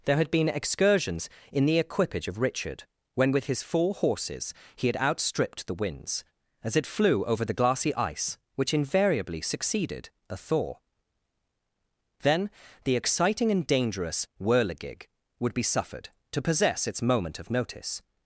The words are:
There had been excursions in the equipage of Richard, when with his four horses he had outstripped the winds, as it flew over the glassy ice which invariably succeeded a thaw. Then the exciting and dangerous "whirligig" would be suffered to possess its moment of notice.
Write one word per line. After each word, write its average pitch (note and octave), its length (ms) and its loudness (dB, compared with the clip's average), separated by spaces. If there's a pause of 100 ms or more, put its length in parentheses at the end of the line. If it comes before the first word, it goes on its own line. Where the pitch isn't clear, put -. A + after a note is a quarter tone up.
There C#3+ 120 4
had D#3 140 0
been D#3+ 180 4
excursions D#3+ 800 2 (220)
in C#3 140 4
the D#3+ 140 4
equipage - 480 -2
of G2 120 -6
Richard, F#2+ 460 -4 (300)
when C3 160 4
with C3+ 140 0
his - 180 -2
four F3 300 2
horses - 600 -2 (220)
he - 120 -2
had A#2+ 100 0
outstripped - 720 -2
the F2+ 100 -6
winds, F2+ 460 -4 (400)
as A2+ 120 -6
it D#3 120 2
flew D#3 380 2
over A2 200 0
the G2+ 120 -4
glassy C3 380 2
ice - 420 -4 (180)
which C3+ 180 0
invariably C#3+ 680 2
succeeded - 680 -4 (200)
a F#2+ 80 -8
thaw. G#2+ 380 -2 (1500)
Then E3+ 280 2 (340)
the C3 120 2
exciting G#3+ 560 2
and F#3 140 2
dangerous G#2 600 0 (140)
"whirligig" F#2+ 680 0 (320)
would A#2+ 140 -2
be A#2+ 100 -2
suffered - 460 -4 (220)
to C#3+ 100 -2
possess D#3+ 460 0
its - 140 -6
moment A2 380 0
of - 100 -14
notice. - 520 -4 (240)